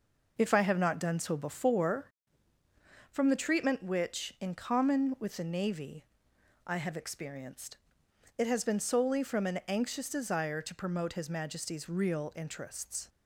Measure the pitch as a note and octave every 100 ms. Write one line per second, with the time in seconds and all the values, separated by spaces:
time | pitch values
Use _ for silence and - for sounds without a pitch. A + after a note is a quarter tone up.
0 | _ _ _ - A3 G#3 G3 F3+ F3+ D#3+
1 | E3+ E3 - D#3 D3 - B3+ A3+ D#3+ B3
2 | - _ _ _ _ _ _ _ _ -
3 | - - C4+ C4 - D#4+ C4 B3+ F#3 F#3
4 | E3+ - - - F#3 F3 - B3 C4+ C#4
5 | C4+ C4 G#3 - E3 F3 G3+ E3+ C#3 D3+
6 | _ _ _ _ _ _ - F3 E3 D#3+
7 | - - D3 C#3 C3 - - - _ _
8 | _ _ - - A#3 A#3+ - G#3 - A#3+
9 | B3+ C4+ C4 A3 F#3+ F3+ - G3+ A#3+ -
10 | - D4 A#3+ E3+ D#3 D3+ D#3 - F#3 F3
11 | E3+ F3 D3+ E3 D#3 D#3+ - D#3+ - F3
12 | F#3+ D#3+ D3+ - D#3+ - C3+ - - -
13 | - _